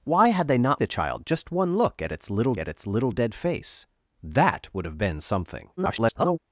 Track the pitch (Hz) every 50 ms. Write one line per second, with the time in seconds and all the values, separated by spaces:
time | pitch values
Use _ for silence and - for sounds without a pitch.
0 | _ 143 160 185 220 240 220 180 170 139 131 120 120 131 143 - 117 - - -
1 | 78 73 62 57 - - 160 160 - - 170 175 190 175 175 214 240 - - -
2 | 80 80 78 - - - 101 104 117 135 123 92 80 78 78 - - 104 98 113
3 | 131 127 98 123 117 113 113 - - 175 160 - - - - - - _ _ _
4 | _ _ _ _ - 80 73 135 170 185 - - - - - 95 85 82 78 78
5 | 104 95 80 76 - - 107 95 87 - - - - - _ - 185 - - -
6 | 220 - - - - 180 349 165 _ _